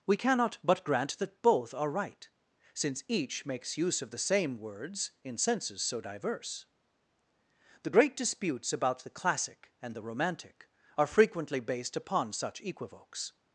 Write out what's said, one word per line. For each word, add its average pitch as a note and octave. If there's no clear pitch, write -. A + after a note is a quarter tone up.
We G3
cannot A#3+
but F#3
grant C#3
that -
both C#3+
are C#3+
right, E3+
since C3+
each E3
makes C3
use E3+
of A#2
the A#2
same E3
words A2
in B2
senses F3+
so A#2
diverse. A2
The D3+
great B3
disputes F3
about C3
the B2+
classic -
and A#2+
the G#2+
romantic B2+
are D3
frequently E3
based B2
upon D3
such -
equivokes. -